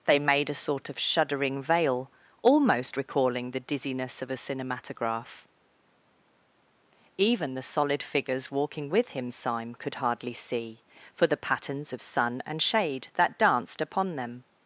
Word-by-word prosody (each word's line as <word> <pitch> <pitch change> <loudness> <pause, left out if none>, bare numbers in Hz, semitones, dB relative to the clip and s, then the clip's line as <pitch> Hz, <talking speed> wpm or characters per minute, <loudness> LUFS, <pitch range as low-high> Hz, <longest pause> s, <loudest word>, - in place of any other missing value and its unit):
They - - +7
made 145 0 +3
a 145 - -3
sort 140 -1 -3
of 140 - -9
shuddering 140 -3 +2
veil, 135 -4 +2 0.3
almost 245 - +5
recalling 130 -2 0
the 130 - -3
dizziness 130 -1 -5
of 130 0 -6
a 130 - -3
cinematograph. 125 -3 -5 1.7
Even 195 - +3
the 130 - -6
solid 145 +1 0
figures 130 -2 -2
walking 145 +1 -3
with 230 +7 +2
him 125 -3 -6
Syme 120 -1 -3
could 140 +2 -7
hardly 120 0 -2
see 115 -1 -6 0.3
for - - +4
the - - +1
patterns 140 -1 -2
of 125 - -7
sun 120 +2 0
and 155 +1 -2
shade 150 - +2
that - - +3
danced - - +3
upon 185 +2 -2
them. 125 -1 -8
135 Hz, 145 wpm, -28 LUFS, 125-145 Hz, 1.7 s, They